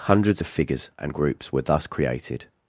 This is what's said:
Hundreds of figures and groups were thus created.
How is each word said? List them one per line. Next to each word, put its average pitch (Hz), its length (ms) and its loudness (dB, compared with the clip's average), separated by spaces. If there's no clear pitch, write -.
Hundreds 101 360 4
of 80 80 -4
figures 69 500 -2
and - 160 -6
groups 71 440 -2
were 67 80 2
thus 76 260 0
created. 62 600 -4